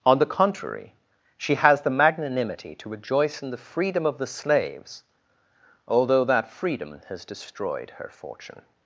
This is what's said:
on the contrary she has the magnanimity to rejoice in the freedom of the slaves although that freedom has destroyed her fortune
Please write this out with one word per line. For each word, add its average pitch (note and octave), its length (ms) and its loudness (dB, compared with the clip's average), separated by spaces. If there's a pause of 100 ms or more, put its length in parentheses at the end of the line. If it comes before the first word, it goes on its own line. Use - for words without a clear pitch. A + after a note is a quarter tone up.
on C3 140 8
the D3 80 2
contrary D3+ 680 -4 (440)
she - 180 -2
has C#3+ 260 6
the C#3 100 0
magnanimity C3+ 840 0
to - 140 -14
rejoice C3+ 540 -2
in C3+ 80 -8
the B2 60 -8
freedom F3+ 500 -4
of C3+ 100 -4
the C3 80 -4
slaves G#2 800 -2 (840)
although B2+ 380 4
that A#2+ 240 2
freedom F2 500 -6 (100)
has F#2 140 -10
destroyed D2 720 -8
her - 120 -12
fortune - 540 -16 (220)